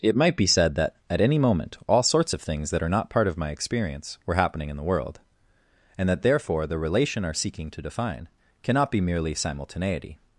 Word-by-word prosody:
It 110 Hz, 0 st, +3 dB
might 160 Hz, +7 st, +5 dB
be 100 Hz, -, +2 dB
said 85 Hz, -4 st, +6 dB
that -, -, 0 dB
at -, -, 0 dB
any 150 Hz, -, +5 dB
moment 125 Hz, -6 st, +1 dB
all -, -, +6 dB
sorts 160 Hz, +6 st, +4 dB
of -, -, -4 dB
things 75 Hz, -2 st, -5 dB
that -, -, -1 dB
are 80 Hz, -, -1 dB
not 100 Hz, +6 st, 0 dB
part 110 Hz, -4 st, +3 dB
of 90 Hz, -, -3 dB
my 80 Hz, -3 st, -4 dB
experience 75 Hz, -3 st, -4 dB
were -, -, -1 dB
happening 75 Hz, -2 st, 0 dB
in 70 Hz, -, -9 dB
the -, -, -10 dB
world, 90 Hz, +1 st, -2 dB, 0.8 s
and 95 Hz, -, 0 dB
that 90 Hz, -, +1 dB
therefore 80 Hz, -1 st, +2 dB
the 80 Hz, +1 st, -4 dB
relation 105 Hz, -, 0 dB
are 80 Hz, -2 st, -4 dB
seeking 80 Hz, 0 st, -4 dB
to -, -, -12 dB
define -, -, -6 dB, 0.3 s
cannot 140 Hz, +3 st, +2 dB
be 110 Hz, -, +1 dB
merely 85 Hz, -3 st, -1 dB
simultaneity. 80 Hz, +3 st, -5 dB
90 Hz, 215 wpm, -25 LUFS, 80-115 Hz, 0.8 s, said